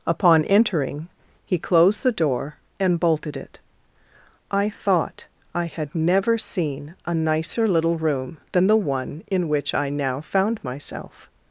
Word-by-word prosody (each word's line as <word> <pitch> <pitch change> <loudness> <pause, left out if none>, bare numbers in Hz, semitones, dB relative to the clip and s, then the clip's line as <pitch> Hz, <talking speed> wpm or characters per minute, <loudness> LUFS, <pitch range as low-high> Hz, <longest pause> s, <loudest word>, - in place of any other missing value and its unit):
Upon 165 -1 +4
entering, 170 - +1 0.4
he 180 - 0
closed 175 +5 +3
the 255 - +4
door 150 - -2 0.2
and 180 -3 +2
bolted 155 -4 0
it. - - -12 0.9
I 200 +1 +1
thought 195 -4 -1 0.3
I 175 0 0
had 155 -3 -7
never 190 +8 +2
seen 155 -7 -2
a 175 - -2
nicer 160 +7 +1
little 165 -3 +2
room 150 -2 -2
than 185 +1 +3
the 215 +1 +5
one 145 -4 -3
in 185 -3 0
which 150 -1 0
I 140 - 0
now 140 -2 -2
found 195 +7 0
myself. 130 +2 -5
165 Hz, 145 wpm, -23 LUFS, 150-190 Hz, 0.9 s, the